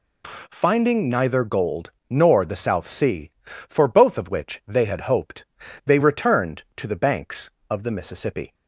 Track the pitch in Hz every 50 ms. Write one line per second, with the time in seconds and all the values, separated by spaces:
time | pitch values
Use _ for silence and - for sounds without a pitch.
0 | _ _ _ _ - - - - - _ - - - 170 214 233 233 240 240 226
1 | 185 127 120 123 131 127 123 131 123 104 113 98 90 82 71 85 - - _ _
2 | _ _ 117 139 165 170 135 101 90 80 98 - - 123 98 85 - - - -
3 | 151 131 98 82 76 - _ _ _ - - - - _ - - 147 127 - 202
4 | 247 240 - - 95 - 98 80 73 - - - _ - 104 127 117 101 98 80
5 | - 120 131 101 - _ - - - _ _ _ - - - - _ - 143 147
6 | 139 151 143 - - 240 220 123 92 82 78 - - _ _ - - 107 104 92
7 | - 139 127 80 - _ - - - - _ _ _ _ 107 101 104 120 110 92
8 | - - 92 - - 107 - 92 67 - _ _ _